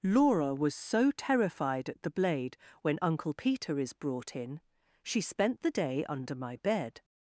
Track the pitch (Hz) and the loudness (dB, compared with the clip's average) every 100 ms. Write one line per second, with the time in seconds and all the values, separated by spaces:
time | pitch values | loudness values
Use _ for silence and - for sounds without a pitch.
0 | 190 226 285 196 139 139 147 - - 220 | 4 6 6 4 2 2 0 0 -2 4
1 | 269 - - 262 196 - 139 131 131 - | 4 2 0 2 2 0 -2 -2 -4 -6
2 | 165 185 185 147 127 - - - 156 147 | -6 0 0 0 -4 -8 -20 -4 -2 2
3 | 170 156 160 143 262 262 - 143 131 - | 2 0 -2 -2 -2 -2 -2 -2 -2 -4
4 | 143 127 - 135 123 151 _ _ _ _ | -4 -4 -6 -8 -8 -10 _ _ _ _
5 | - 233 - - 208 247 339 240 147 131 | -4 -2 -2 0 0 2 -2 0 0 -2
6 | - 139 127 127 123 123 196 214 117 - | -2 -6 -6 -8 -8 -4 -2 -2 -4 -10
7 | _ _ | _ _